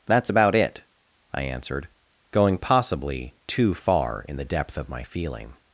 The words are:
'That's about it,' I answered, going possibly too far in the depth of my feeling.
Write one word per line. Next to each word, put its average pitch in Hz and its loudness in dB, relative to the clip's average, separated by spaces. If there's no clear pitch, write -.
'That's 117 2
about 104 4
it,' 95 2
I 69 -6
answered, 67 -6
going 101 4
possibly 71 -2
too 110 2
far 64 0
in 71 -8
the 69 -6
depth 73 -4
of 67 -8
my 64 -10
feeling. 62 -8